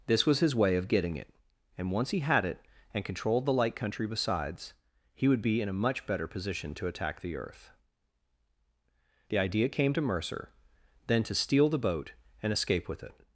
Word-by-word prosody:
This 115 Hz, -1 st, +5 dB
was 150 Hz, -3 st, +5 dB
his 160 Hz, -6 st, +3 dB
way 100 Hz, -5 st, +4 dB
of 90 Hz, +1 st, -1 dB
getting 85 Hz, -5 st, +1 dB
it, 65 Hz, -, -11 dB, 0.4 s
and 90 Hz, 0 st, -4 dB
once 120 Hz, +7 st, -1 dB
he 195 Hz, -, +1 dB
had 140 Hz, -, +3 dB
it, 85 Hz, -, -5 dB, 0.3 s
and -, -, -3 dB
controlled 120 Hz, +4 st, 0 dB
the 140 Hz, -, +3 dB
Light 120 Hz, -3 st, +2 dB
Country 105 Hz, +1 st, -4 dB
besides 110 Hz, 0 st, -3 dB, 0.4 s
he 135 Hz, -, +1 dB
would 130 Hz, -4 st, +4 dB
be 115 Hz, +1 st, +2 dB
in 105 Hz, -, -3 dB
a -, -, -4 dB
much 125 Hz, +7 st, -1 dB
better -, -, -2 dB
position 75 Hz, -, -6 dB
to 90 Hz, -, -4 dB
attack 90 Hz, -, -5 dB
the -, -, -6 dB
earth. -, -, -11 dB, 1.6 s
The 105 Hz, -, +2 dB
idea 110 Hz, +6 st, +2 dB
came 140 Hz, -1 st, +2 dB
to 165 Hz, -, 0 dB
Mercer 90 Hz, -, -3 dB, 0.6 s
then 115 Hz, -1 st, +4 dB
to -, -, -6 dB
steal 145 Hz, +2 st, +5 dB
the 155 Hz, -1 st, 0 dB
boat 85 Hz, -, -2 dB, 0.3 s
and 105 Hz, 0 st, 0 dB
escape 105 Hz, -, +1 dB
with -, -, -8 dB
it. -, -, -13 dB
110 Hz, 200 wpm, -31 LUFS, 95-135 Hz, 1.6 s, This